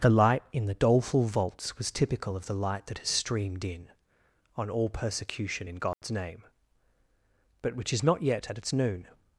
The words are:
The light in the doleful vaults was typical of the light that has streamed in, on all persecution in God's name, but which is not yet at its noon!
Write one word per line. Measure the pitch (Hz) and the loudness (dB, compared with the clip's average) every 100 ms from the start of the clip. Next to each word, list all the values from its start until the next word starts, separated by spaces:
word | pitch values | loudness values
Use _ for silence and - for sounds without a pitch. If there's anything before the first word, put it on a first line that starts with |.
The | 127 | 6
light | 110 107 127 - | 8 6 4 -2
in | 135 | -4
the | 104 | -2
doleful | 98 120 123 - 139 | 4 6 6 4 2
vaults | 113 104 90 - - - | 2 0 -2 -4 -12 -6
was | 117 | -8
typical | - 147 123 - | 0 0 0 -4
of | 95 - | -6 -4
the | |
light | 101 98 98 - | -2 -2 -4 -8
that | 98 | -8
has | - | -4
streamed | - - 117 98 92 | -4 -2 -2 -2 -4
in, | 95 85 82 _ _ _ _ _ _ | -6 -8 -14 _ _ _ _ _ _
on | - 104 | -8 -4
all | 117 113 | 0 0
persecution | - 113 - - - 101 - 90 | 0 -4 -4 -8 -6 -6 -6 -8
in | |
God's | 90 90 90 - | -4 -4 -4 -6
name, | 107 90 85 - _ _ _ _ _ _ _ _ _ _ _ | -6 -6 -12 -20 _ _ _ _ _ _ _ _ _ _ _
but | 127 | -6
which | 120 - | -6 -4
is | 113 | 2
not | 139 175 | 2 2
yet | 139 110 - | 0 -2 -4
at | 107 | -10
its | - | -2
noon! | 131 123 92 - _ _ | 0 0 -2 -10 _ _